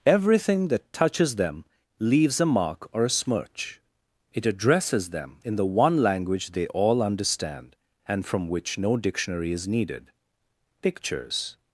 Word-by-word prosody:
Everything 200 Hz, -2 st, +5 dB
that -, -, -2 dB
touches 160 Hz, -4 st, +2 dB
them 80 Hz, -6 st, -3 dB, 0.3 s
leaves 135 Hz, +6 st, +4 dB
a -, -, +5 dB
mark 85 Hz, -, 0 dB
or 115 Hz, +2 st, +1 dB
a -, -, -1 dB
smirch. 120 Hz, -2 st, -2 dB, 0.5 s
It 115 Hz, -, -5 dB
addresses 110 Hz, -, +2 dB
them 75 Hz, -5 st, -9 dB
in 110 Hz, -3 st, -4 dB
the 100 Hz, -2 st, +1 dB
one 130 Hz, -, +4 dB
language 95 Hz, -1 st, 0 dB
they 90 Hz, -2 st, -3 dB
all 115 Hz, +5 st, +2 dB
understand, 75 Hz, -11 st, -2 dB, 0.3 s
and 100 Hz, -2 st, -2 dB
from 90 Hz, -4 st, -3 dB
which 85 Hz, +2 st, -4 dB
no 105 Hz, +5 st, +1 dB
dictionary 90 Hz, -6 st, -2 dB
is 85 Hz, +2 st, -5 dB
needed 110 Hz, +1 st, -3 dB, 0.7 s
pictures. -, -, -3 dB
100 Hz, 145 wpm, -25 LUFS, 90-125 Hz, 0.7 s, Everything